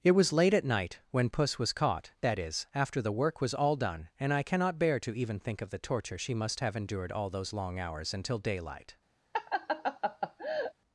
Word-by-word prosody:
It 180 Hz, 0 st, +10 dB
was 185 Hz, -4 st, +7 dB
late 175 Hz, +6 st, +8 dB
at 185 Hz, -8 st, +4 dB
night 100 Hz, -9 st, 0 dB
when 125 Hz, -2 st, +3 dB
puss 140 Hz, +3 st, +1 dB
was 115 Hz, -4 st, +2 dB
caught, -, -, +1 dB
that -, -, +2 dB
is, 80 Hz, 0 st, -2 dB
after 140 Hz, -1 st, 0 dB
the 110 Hz, -, 0 dB
work 140 Hz, +10 st, +1 dB
was 130 Hz, -3 st, +1 dB
all 145 Hz, +1 st, +4 dB
done, 85 Hz, -, -3 dB
and 140 Hz, +1 st, +2 dB
I 145 Hz, -, +3 dB
cannot 180 Hz, +2 st, +1 dB
bear 160 Hz, -6 st, +4 dB
to 115 Hz, -, -5 dB
even 115 Hz, -3 st, -3 dB
think 110 Hz, +1 st, -6 dB
of -, -, -6 dB
the -, -, -6 dB
torture -, -, -3 dB
she 130 Hz, -, -2 dB
must 110 Hz, -1 st, -1 dB
have 110 Hz, -, -1 dB
endured 100 Hz, -4 st, -4 dB
all 105 Hz, -2 st, -2 dB
those 95 Hz, +1 st, -5 dB
long 95 Hz, -3 st, -4 dB
hours 80 Hz, -4 st, -4 dB
until 105 Hz, +4 st, -3 dB
daylight. 90 Hz, -10 st, -5 dB
115 Hz, 205 wpm, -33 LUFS, 95-145 Hz, -, It